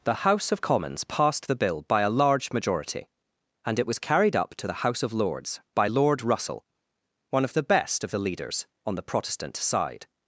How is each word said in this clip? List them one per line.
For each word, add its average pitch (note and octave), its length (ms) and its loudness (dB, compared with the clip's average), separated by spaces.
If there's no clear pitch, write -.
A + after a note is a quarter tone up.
The A#2 220 0
House G3+ 260 4
of G3 100 0
Commons E2 420 0
passed - 480 0
the C3+ 80 2
bill F2 240 0
by G#2+ 220 2
a G2+ 60 2
large C#3 440 2
majority, F#2+ 560 -2
and A2+ 160 0
it - 60 0
was A2+ 120 -4
carried F#3 380 2
up - 180 -2
to - 140 -6
the F2+ 180 -4
House B2 180 0
of A#2 80 -2
Lords F2+ 480 -2
by G#2 160 2
Lord C3+ 380 2
Russell, G#2+ 400 -2
one C3+ 140 2
of B2+ 80 -4
the D#3 100 0
best - 400 0
of G2 80 -6
the G#2+ 80 -2
leaders F2 480 -4
on G2+ 120 -2
the F2+ 80 -6
Protestant - 520 -4
side. D2+ 520 -4